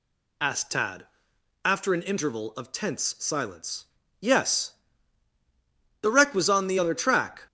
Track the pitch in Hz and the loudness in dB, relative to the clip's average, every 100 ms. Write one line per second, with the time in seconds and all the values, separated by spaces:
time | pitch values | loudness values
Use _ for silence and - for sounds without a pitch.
0 | _ _ _ _ 147 - - 139 107 90 | _ _ _ _ -2 -2 -4 -2 -2 -4
1 | - _ _ _ _ _ 175 190 196 170 | -18 _ _ _ _ _ -2 0 0 -2
2 | 180 202 147 113 110 - 123 - 208 123 | -2 -2 -2 -4 -8 -10 -12 -6 -6 -4
3 | - - - 151 113 85 - - - _ | -6 -6 -4 -4 -4 -8 -12 -12 -14 _
4 | _ _ 202 247 - - - _ _ _ | _ _ 2 2 2 -2 -4 _ _ _
5 | _ _ _ _ _ _ _ _ _ _ | _ _ _ _ _ _ _ _ _ _
6 | 214 254 277 196 175 196 190 190 170 160 | 2 6 6 4 2 2 2 0 0 0
7 | 262 220 104 - - | 2 2 0 -10 -20